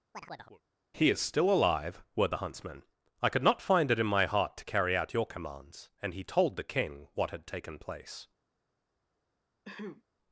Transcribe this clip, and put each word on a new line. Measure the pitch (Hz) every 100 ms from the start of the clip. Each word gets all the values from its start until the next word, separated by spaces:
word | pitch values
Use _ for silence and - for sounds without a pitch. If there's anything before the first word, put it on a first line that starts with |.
| _ - - - - 98 _ _ _ -
'He | 156
is | -
still | - 147 180
alive,' | 190 95 78 78 - - -
word | 95
the | 87
Huntsman. | 87 - 87 69 _ _ _ _
'I | 120
could | 131
not | 147 240
find | - 185 139
it | 113
in |
my | 110 101 92
heart | 101 92 -
to |
carry | - 104 90
out | 90 82
your | 117
commands,' | 110 92 78 69 71 - - _
and | 101
he | 87
told | 92 - 165
the | 90
King | - 139 90 71 -
what | - 87
had | 85 -
taken | 92 82 78
place. | - 78 - - - _ _ _ _ _ _ _ _ _ _ _ _ _ - 190 208 - _ _ _